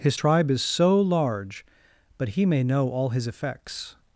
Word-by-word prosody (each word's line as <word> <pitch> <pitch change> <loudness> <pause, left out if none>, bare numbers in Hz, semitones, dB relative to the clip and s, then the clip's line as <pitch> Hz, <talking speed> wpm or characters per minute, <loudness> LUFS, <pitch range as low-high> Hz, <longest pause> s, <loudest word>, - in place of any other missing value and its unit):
His 145 -2 +1
tribe 155 -1 +2
is 130 -3 0
so 180 +3 +3
large 125 - -2 0.5
but - - -3
he 195 - 0
may 150 -8 +2
know 130 +1 0
all 130 +1 -2
his 120 -1 -3
effects. 120 - -9
135 Hz, 175 wpm, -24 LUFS, 125-165 Hz, 0.5 s, so